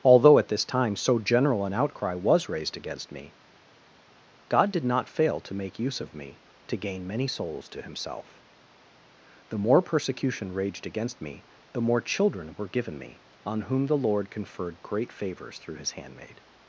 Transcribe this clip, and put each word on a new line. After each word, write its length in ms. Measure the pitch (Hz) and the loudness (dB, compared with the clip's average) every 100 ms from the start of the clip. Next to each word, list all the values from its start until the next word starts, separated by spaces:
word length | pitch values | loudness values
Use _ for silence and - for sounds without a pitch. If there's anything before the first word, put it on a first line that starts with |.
Although 360 | 131 127 139 139 | 10 10 10 8
at 80 | 104 | 6
this 180 | 107 | -2
time 300 | - 127 120 | 0 0 0
so 240 | 101 - 120 | 0 2 2
general 460 | 104 120 143 110 | 4 4 4 2
an 80 | 98 | 0
outcry 420 | 101 143 - 95 | 0 -2 -2 -4
was 340 | 90 98 170 - | 0 2 2 2
raised 260 | 80 78 | -4 -4
against 360 | 85 87 73 - | -8 -10 -10 -10
me, 220 | 71 73 - - - - - - - - - - - - | -14 -14 -20 -20 -20 -20 -20 -20 -20 -20 -20 -20 -20 0
God 240 | 120 202 | 2 2
did 140 | 180 127 | 0 0
not 240 | 123 113 | 0 -2
fail 300 | - 156 80 | 0 0 0
to 120 | - | -6
make 260 | 98 98 - | -6 -6 -4
use 200 | 127 - | -4 -4
of 140 | - | -10
me 280 | 76 69 - - - - | -10 -14 -16 -20 -20 -8
to 100 | 107 | -6
gain 300 | 101 95 90 | -4 -6 -6
many 200 | 110 | -4
souls 440 | 131 - 87 71 - | -4 -4 -6 -6 -10
to 120 | 71 | -12
Himself. 600 | 78 78 - 58 - - - - - - - - - - - - - | -12 -10 -8 -10 -12 -20 -20 -20 -20 -20 -20 -20 -20 -20 -20 -20 -8
The 80 | 107 | -2
more 240 | 104 147 | 6 6
persecution 720 | 185 156 - 123 135 - 95 | 6 -2 -2 -2 -4 -2 -6
raged 340 | 92 98 - | -4 -4 -4
against 360 | 92 107 120 - | -8 -6 -6 -6
me 240 | 76 69 - - - | -12 -12 -18 -20 -10
the 80 | 123 | -2
more 200 | 117 120 | 0 0
children 540 | - - 202 107 78 85 | 0 0 0 0 -10 -10
were 120 | 101 | -4
given 280 | 123 117 73 | -4 -4 -10
me, 240 | 62 60 - - | -12 -18 -20 -12
on 180 | - 110 | -6 -6
whom 240 | 98 131 135 | -2 -2 0
the 100 | 147 | 0
Lord 340 | 120 104 98 | 2 0 -2
conferred 500 | 107 95 - 90 85 | -8 -10 -8 -8 -8
great 300 | - 104 120 | -6 -6 -6
favors 460 | - 98 85 64 - | -6 -8 -8 -14 -14
through 200 | - 76 | -14 -10
His 140 | 73 | -10
handmaid. 500 | - 67 64 65 - - - | -10 -16 -18 -20 -20 -20 -20